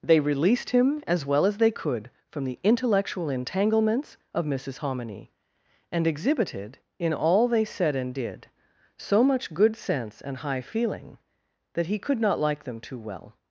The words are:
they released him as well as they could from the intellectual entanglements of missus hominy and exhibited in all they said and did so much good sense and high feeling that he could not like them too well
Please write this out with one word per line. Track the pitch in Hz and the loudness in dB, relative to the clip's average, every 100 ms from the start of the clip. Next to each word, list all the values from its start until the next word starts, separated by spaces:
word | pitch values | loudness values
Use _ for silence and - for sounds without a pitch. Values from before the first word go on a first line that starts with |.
they | 151 160 | 6 4
released | 147 139 170 240 - | 4 2 4 2 2
him | 247 262 302 | 4 4 0
as | - 175 139 | -2 -2 2
well | 143 | 2
as | 190 208 | 2 4
they | 226 | 0
could | 220 156 120 113 _ _ | 2 -4 -4 -6 _ _
from | - | -6
the | 131 127 | -4 0
intellectual | 196 233 247 196 196 196 160 | 0 2 2 0 0 -4 -2
entanglements | 131 127 190 214 220 220 233 - - _ | -2 -2 0 2 2 2 0 -4 -18 _
of | - 147 | -4 -2
missus | 135 139 131 | -4 -4 -6
hominy | 147 127 117 104 110 _ _ _ _ _ _ | -4 -4 -6 -10 -16 _ _ _ _ _ _
and | 170 165 | 0 0
exhibited | 151 196 311 170 107 104 - _ _ | 0 0 0 -2 -4 -10 -14 _ _
in | 170 | -2
all | 151 156 190 240 | 0 4 4 4
they | 233 | 2
said | 214 - 165 | 0 0 0
and | 139 127 | 0 -4
did | 127 113 95 - _ _ _ _ _ | -4 -6 -8 -18 _ _ _ _ _
so | - 202 | 2 4
much | 269 254 - | 4 2 -2
good | 156 220 | 2 2
sense | 220 - 143 110 - | 2 -2 -2 -2 -8
and | 139 131 | -8 -6
high | 151 131 | -4 -4
feeling | 127 220 233 101 87 - _ _ _ _ _ | -4 -2 -2 -4 -10 -20 _ _ _ _ _
that | - | -4
he | 170 202 | -2 -2
could | - 247 | -2 0
not | 220 123 | 2 2
like | 151 147 | 0 -2
them | - 113 | -6 -10
too | - 127 | -10 -10
well | 110 92 85 _ _ | -8 -10 -12 _ _